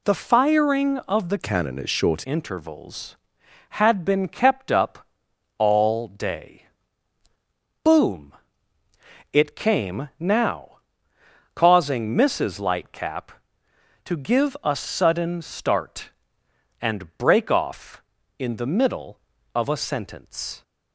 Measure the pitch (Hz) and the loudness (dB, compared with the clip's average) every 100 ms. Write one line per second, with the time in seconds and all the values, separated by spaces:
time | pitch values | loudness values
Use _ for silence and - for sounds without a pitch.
0 | - 196 - 233 285 311 294 277 277 277 | 0 -2 4 4 6 4 2 2 0 -2
1 | - 214 175 202 - 95 73 65 65 - | -2 -2 -2 -6 -2 -2 -2 -6 -6 0
2 | 90 78 - 156 - 92 78 76 95 - | 0 0 -4 -6 -6 -10 -8 -14 -14 -14
3 | - - _ _ _ - _ - 214 208 | -16 -20 _ _ _ -20 _ 0 2 2
4 | 170 196 190 - 262 269 - 104 - - | -2 -2 -2 2 2 2 0 0 0 -6
5 | _ _ _ _ _ _ 107 104 107 113 | _ _ _ _ _ _ 2 4 2 0
6 | 117 101 104 82 - - _ _ _ _ | -6 -6 -6 -6 -12 -20 _ _ _ _
7 | _ _ _ _ _ _ _ _ 320 320 | _ _ _ _ _ _ _ _ 4 4
8 | 165 98 71 - _ _ _ _ _ _ | 4 -2 -14 -20 _ _ _ _ _ _
9 | - - _ 147 151 - 214 180 95 95 | -20 -20 _ 0 0 -2 0 0 -2 -6
10 | 143 _ 170 214 202 78 65 _ _ _ | -8 _ -2 0 0 -4 -14 _ _ _
11 | _ _ _ _ _ - 170 180 143 123 | _ _ _ _ _ 4 6 6 4 -4
12 | 107 135 269 - 117 87 98 90 - - | 0 2 2 0 -4 -2 -2 -2 -6 -8
13 | 80 80 - - _ _ _ _ _ _ | -8 -8 -12 -20 _ _ _ _ _ _
14 | - 165 135 254 285 - - 143 - - | -8 -6 0 2 2 -2 -4 -4 -6 2
15 | 170 165 170 175 - - - 98 78 - | 2 2 -2 -6 -8 -6 0 0 -2 -16
16 | - _ _ _ _ _ _ _ 117 104 | -18 _ _ _ _ _ _ _ -4 -4
17 | 85 _ 127 208 220 104 73 - - - | -10 _ 2 2 2 0 0 -10 -20 -20
18 | _ _ _ _ 123 110 120 190 262 90 | _ _ _ _ -8 -4 -2 0 0 -2
19 | 71 - _ _ _ 120 117 147 - 127 | -12 -20 _ _ _ -4 -2 -4 -4 -6
20 | 98 71 53 - - - _ _ _ | -8 -14 -16 -14 -12 -14 _ _ _